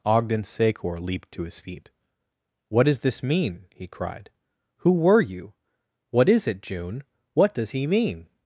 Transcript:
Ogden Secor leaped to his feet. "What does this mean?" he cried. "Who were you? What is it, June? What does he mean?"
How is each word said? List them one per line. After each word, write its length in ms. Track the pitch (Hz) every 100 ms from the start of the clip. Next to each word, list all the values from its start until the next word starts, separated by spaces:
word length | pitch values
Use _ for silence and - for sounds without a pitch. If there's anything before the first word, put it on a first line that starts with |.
Ogden 360 | 107 113 113 110
Secor 580 | 104 - 113 - 90 85
leaped 340 | 90 92 _
to 100 | -
his 160 | 85 -
feet. 340 | - 90 _ _ _ _ _ _ _ _ _
"What 160 | 110
does 160 | 143 135
this 220 | 131 -
mean?" 440 | 123 170 127 87 92
he 120 | _ 90
cried. 440 | - 87 - 101 _ _ _ _ _
"Who 140 | 175
were 280 | 180 165 220
you? 340 | 120 92 98 _ _ _ _ _ _
What 180 | 120 131
is 180 | 226 -
it, 160 | 98
June? 400 | - 92 87 120 - _ _
What 200 | 151 202
does 160 | - 113
he 160 | 131 143
mean?" 400 | 202 214 82 80 _